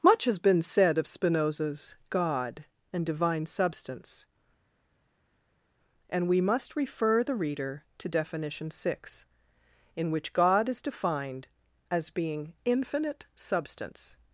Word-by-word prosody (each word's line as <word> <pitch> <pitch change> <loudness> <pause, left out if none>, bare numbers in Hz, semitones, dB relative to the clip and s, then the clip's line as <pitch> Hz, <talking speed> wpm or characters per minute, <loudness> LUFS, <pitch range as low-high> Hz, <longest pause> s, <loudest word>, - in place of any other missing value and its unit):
Much 415 +6 +9
has 235 -7 +2
been 185 -1 +6
said 175 -1 +5
of 160 - +2
Spinoza's 155 -4 0
"God" 150 -6 -1 0.3
and 175 -2 -1
"Divine 160 0 0
Substance," 160 -7 -3 1.8
and 180 0 0
we 180 0 +5
must 215 +11 +1
refer 230 -5 +3
the 275 +2 -2
reader 145 - -3
to 185 - -7
Definition 155 -1 -3
Six, - - -3 0.7
in 165 0 -2
which 160 -1 -3
God 190 +7 +6
is 250 -2 -3
defined 140 - -3 0.4
as 170 -2 -1
being 155 -1 -4
"infinite 280 +4 0
substance." - - -4
170 Hz, 115 wpm, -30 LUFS, 155-200 Hz, 1.8 s, Much